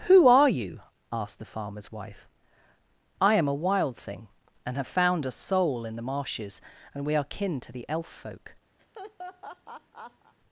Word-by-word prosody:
'Who 370 -5 +9
are 270 +4 +8
you?' 100 - -5 0.3
asked 110 -3 -1
the 110 - -12
farmer's 105 -2 -8
wife. 105 -2 -13 0.9
'I 200 +3 +5
am 165 -8 +2
a 140 - -1
Wild 170 -3 -1
Thing, 115 - -12 0.4
and 125 +2 -6
have 135 -3 -4
found 180 -1 +1
a 130 - -4
soul 155 -9 +4
in 115 0 -8
the 115 - -9
marshes, 125 -6 -4 0.3
and 140 0 -7
we 150 +1 -1
are 145 -2 +1
kin 175 -3 -5
to 120 - -13
the 125 -2 -10
Elf 165 +2 -4
folk.' - - -15
140 Hz, 160 wpm, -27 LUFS, 115-180 Hz, 0.9 s, Who